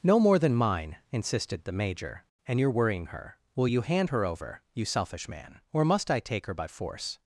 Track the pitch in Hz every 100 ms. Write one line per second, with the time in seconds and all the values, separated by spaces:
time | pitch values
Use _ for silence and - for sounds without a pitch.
0 | 175 220 208 190 151 117 113 87 80 -
1 | _ 120 - 117 - - - 92 104 87
2 | 71 53 _ _ - 127 135 117 113 92
3 | 82 - - - _ - 127 120 117 180
4 | 185 127 95 82 65 - _ - 104 110
5 | 90 87 - 78 - - _ 156 156 196
6 | - 131 - 107 - 85 80 - 87 -
7 | - - _